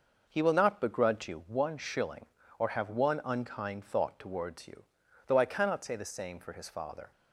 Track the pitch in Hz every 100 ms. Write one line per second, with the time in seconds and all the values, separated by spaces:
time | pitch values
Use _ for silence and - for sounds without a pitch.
0 | _ _ _ 156 160 160 202 202 117 -
1 | 113 107 - 80 85 120 151 151 - -
2 | 92 71 - _ _ - 113 120 104 110
3 | 143 151 127 123 123 - 101 101 - 104
4 | 80 - 95 92 87 80 - - _ _
5 | _ _ - 131 127 - 202 175 - 113
6 | 101 - 92 87 - 82 - - 76 -
7 | - _ _